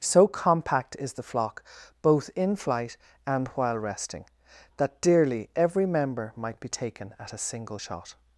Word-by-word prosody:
So 180 +3 +9
compact 165 -10 +1
is 135 -4 -6
the - - -9
flock, 115 -4 -4 0.4
both 150 -3 +4
in 185 +2 +1
flight 120 - -3 0.3
and 135 -1 0
while 120 -4 -1
resting, 105 -3 -6 0.5
that 140 0 -1
dearly 150 - +4
every 170 +3 +3
member 135 - -1
might 115 -1 -8
be 130 - -11
taken 110 -5 -7
at - - -12
a - - -11
single 110 -1 -6
shot. 85 -4 -10
130 Hz, 160 wpm, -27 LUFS, 115-160 Hz, 0.5 s, So